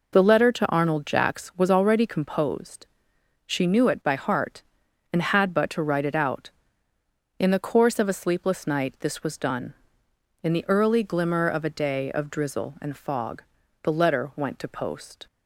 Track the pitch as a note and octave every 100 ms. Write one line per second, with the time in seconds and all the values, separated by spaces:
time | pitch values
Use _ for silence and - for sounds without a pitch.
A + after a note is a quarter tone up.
0 | _ F#3+ F#3+ A3 A#3+ A#3+ G#3 E3 E3 D#3
1 | D3 B2+ B2 - - - F3+ F#3+ G3+ A3
2 | A#3 - D3 - D3 D2+ - - - _
3 | _ _ _ _ _ - F3 G#3 B3 -
4 | - C3+ - E3+ - - _ _ _ _
5 | _ F3+ D#3+ G3+ G3 E3 D3 - D3+ C#3+
6 | C#3+ D#3 C#3 - - _ _ _ _ _
7 | _ _ _ _ F#3+ F#3+ - A#3 A#3 -
8 | G3 F#3 F3+ F3 F#3 F3+ - C#3+ C3+ _
9 | D3+ - D#3+ - C#3 B2+ A2+ - _ _
10 | _ _ _ _ D#3+ E3 - G3 A3 A#3
11 | G#3 F3 E3+ E3+ E3 D#3 D#3 - D3 C3+
12 | C3+ - D3 D3+ D3 - A#2+ - D3+ C3+
13 | - C3+ A2 - _ _ _ _ - D#3+
14 | E3+ C3+ C3+ - C3+ - - - G#2 D#2
15 | - - - _